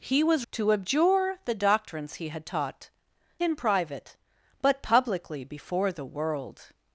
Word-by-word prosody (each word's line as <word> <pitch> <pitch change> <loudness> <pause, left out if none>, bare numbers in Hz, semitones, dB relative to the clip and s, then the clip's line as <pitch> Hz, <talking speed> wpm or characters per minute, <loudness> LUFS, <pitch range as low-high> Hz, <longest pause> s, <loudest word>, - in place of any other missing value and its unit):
He 275 +4 +3
was 315 -6 +2
to 215 -2 +2
abjure 360 - +3
the 235 -2 -2
doctrines 200 -7 +1
he 165 - -6
had 155 0 -9
taught; - - -5 0.5
in 330 -2 +2
private, 190 - -1 0.5
but 275 0 +3
publicly 195 - +2
before 180 +8 -2
the 145 -6 -9
world. 150 -1 -5
205 Hz, 140 wpm, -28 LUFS, -, 0.5 s, He